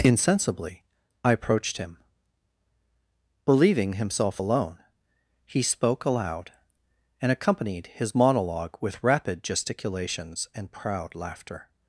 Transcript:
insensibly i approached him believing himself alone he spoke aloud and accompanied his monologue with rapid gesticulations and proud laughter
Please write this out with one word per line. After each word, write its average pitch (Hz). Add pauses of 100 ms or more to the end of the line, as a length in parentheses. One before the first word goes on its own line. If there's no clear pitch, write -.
insensibly 117 (400)
i 123
approached -
him 85 (1400)
believing 135
himself 101
alone 98 (680)
he 131
spoke -
aloud 92 (720)
and 127
accompanied 107
his -
monologue 95
with 101
rapid 120
gesticulations 90
and 98
proud 95
laughter 85 (200)